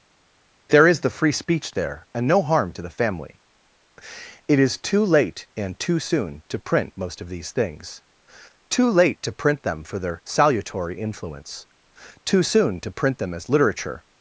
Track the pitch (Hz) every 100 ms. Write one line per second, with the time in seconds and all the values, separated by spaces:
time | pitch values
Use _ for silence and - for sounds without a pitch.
0 | _ _ _ _ _ _ _ 147 165 160
1 | 123 - 156 - - 165 - - 76 73
2 | _ 117 123 190 147 156 92 85 85 -
3 | 117 87 67 _ _ _ _ _ _ -
4 | - - - - - 143 131 - - 202
5 | 214 151 101 - - - 98 90 - 165
6 | - 160 90 73 _ 110 - 160 82 -
7 | 92 - 90 90 85 - 101 76 - -
8 | _ _ _ - - _ _ - 247 185
9 | 180 - - - 147 147 - 78 82 101
10 | 90 85 - - 151 113 - 98 85 90
11 | 110 104 90 71 - - - _ _ _
12 | - - - 190 165 220 156 90 104 -
13 | 135 131 92 85 - 143 123 - - 64
14 | _ _